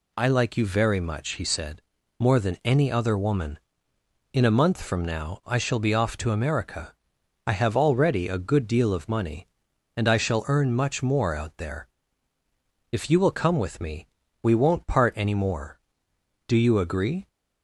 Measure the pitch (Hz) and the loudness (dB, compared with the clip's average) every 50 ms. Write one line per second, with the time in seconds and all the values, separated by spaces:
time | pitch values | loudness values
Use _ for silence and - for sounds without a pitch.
0 | _ _ _ - 117 131 135 127 123 110 - 127 117 98 90 101 110 110 104 95 | _ _ _ -2 0 2 2 2 2 0 0 -2 -2 0 2 2 2 2 2 0
1 | 87 80 78 - - - - - 90 - - - 78 76 80 - _ _ _ _ | 0 -4 -6 -6 -8 -10 -8 -6 -4 -4 -4 -4 -6 -10 -12 -14 _ _ _ _
2 | _ _ _ _ 120 123 135 123 98 95 87 - - 117 131 143 143 131 - 120 | _ _ _ _ 2 4 4 4 2 0 -4 -2 0 2 4 4 2 2 0 -2
3 | 113 117 107 98 98 107 104 95 82 76 73 - _ _ _ _ _ _ _ _ | 0 0 0 2 0 0 0 0 -2 -4 -6 -10 _ _ _ _ _ _ _ _
4 | _ _ _ _ _ _ - 135 123 117 107 117 147 180 185 - - - - 90 | _ _ _ _ _ _ 0 2 4 4 6 4 4 2 2 -2 -4 -4 -4 -2
5 | 85 85 82 80 78 80 95 - _ - 120 120 - - 131 113 107 107 107 110 | -2 -4 -4 -6 -6 -8 -10 -12 _ -4 -2 -2 0 -2 -2 0 0 0 2 2
6 | 117 113 - - - 117 107 104 117 147 160 123 - - - 90 85 - _ _ | 0 -2 -4 -4 -2 0 0 0 0 0 -2 -2 -4 -6 -12 -14 -14 -14 _ _
7 | _ _ _ _ _ _ _ _ _ - 98 92 120 113 107 123 151 156 131 117 | _ _ _ _ _ _ _ _ _ -4 -2 0 0 2 2 2 2 2 2 2
8 | 147 170 139 92 87 95 92 92 92 - 143 147 120 104 113 120 123 107 95 87 | 2 2 2 0 -2 -2 -4 -6 -2 0 0 0 2 2 0 2 2 2 0 -2
9 | - - 110 110 98 80 76 85 - _ _ _ _ _ _ _ _ _ _ 120 | -4 -4 -4 -4 -4 -6 -8 -12 -14 _ _ _ _ _ _ _ _ _ _ 0
10 | 113 113 113 113 - - 120 110 - - 139 147 143 131 120 120 139 139 - - | 2 2 2 2 2 0 -2 -2 0 0 0 0 0 0 0 0 -2 -2 -4 -4
11 | 127 127 139 143 107 87 78 76 78 80 _ - 82 73 69 - - _ _ _ | -2 0 0 0 0 0 -2 -4 -6 -10 _ -10 -10 -8 -8 -12 -14 _ _ _
12 | _ _ _ _ _ _ _ _ _ _ _ _ _ _ _ _ _ _ - 110 | _ _ _ _ _ _ _ _ _ _ _ _ _ _ _ _ _ _ -8 -8
13 | - - 156 180 196 170 - - - 165 175 147 98 87 - - 92 78 76 80 | 0 0 2 2 2 0 0 0 0 0 0 0 -2 -4 -6 -8 -8 -8 -8 -12
14 | - _ _ _ _ _ _ _ - 117 117 110 131 156 175 - - - - 139 | -14 _ _ _ _ _ _ _ 2 2 4 4 4 2 2 0 -4 -2 2 2
15 | 123 113 - 110 104 104 104 101 98 95 90 73 71 - - _ _ _ _ _ | 2 2 0 -2 -2 0 0 0 0 -2 -2 -4 -8 -14 -16 _ _ _ _ _
16 | _ _ _ _ _ _ _ _ _ - 120 113 117 120 113 101 92 87 - 95 | _ _ _ _ _ _ _ _ _ 0 2 2 4 4 2 2 0 0 -2 -2
17 | 95 117 165 190 196 _ _ _ _ _ _ _ | -2 -2 -4 -6 -10 _ _ _ _ _ _ _